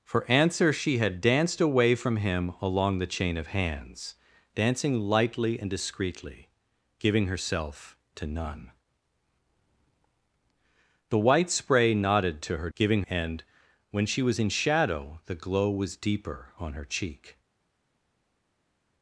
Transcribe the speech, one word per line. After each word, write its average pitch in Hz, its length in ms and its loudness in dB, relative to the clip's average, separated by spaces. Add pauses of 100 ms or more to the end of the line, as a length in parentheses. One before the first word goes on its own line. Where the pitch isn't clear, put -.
For - 260 -2
answer 156 440 4
she 139 240 -2
had 95 240 0
danced 143 400 2
away 127 340 4
from 117 220 -2
him 90 440 0
along 95 360 0
the 90 100 -2
chain 87 300 -2
of 80 100 -6
hands, 76 680 -6 (400)
dancing 123 440 0
lightly 113 600 0
and 101 100 -6
discreetly, 90 800 -6 (500)
giving 107 280 4
herself 85 720 -6 (180)
to - 120 -8
none. 76 440 -8 (2500)
The 113 100 4
white 143 300 4
spray 117 440 4
nodded 98 500 2
to 85 140 -6
her 82 180 -6
giving 107 340 2
and 82 340 -4 (480)
when 104 140 0
she 135 160 -4
was 120 180 0
in 107 100 0
shadow 87 760 -2
the 92 100 -8
glow 98 360 -2
was 98 260 -4
deeper - 600 -6
on 80 140 -8
her 73 120 -10
cheek. - 520 -10 (1600)